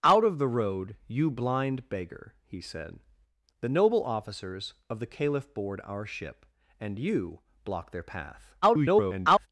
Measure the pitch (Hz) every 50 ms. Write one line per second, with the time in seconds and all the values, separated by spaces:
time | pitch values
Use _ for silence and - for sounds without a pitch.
0 | - 156 190 220 220 214 180 143 139 127 120 120 110 101 95 95 92 101 107 -
1 | - - 113 131 156 160 127 113 120 123 127 131 135 135 135 127 120 _ 101 95
2 | 90 85 - - - - _ _ _ _ - 90 - - - 80 78 85 87 -
3 | _ _ _ _ _ _ _ _ _ _ _ _ - 120 135 170 202 220 240 220
4 | - 123 113 107 - - 101 - - 92 92 95 - - - _ _ _ 120 107
5 | 117 - - - 147 147 143 139 135 _ _ 110 101 98 98 95 - - 101 101
6 | 107 104 - - - 71 - _ - _ _ _ _ _ _ _ 110 104 101 104
7 | 135 196 220 139 92 82 85 - _ _ _ _ _ - 95 85 85 - - 90
8 | 82 - - 92 76 73 - - - - _ _ - 208 233 156 147 131 190 214
9 | 202 190 190 95 131 - - - - _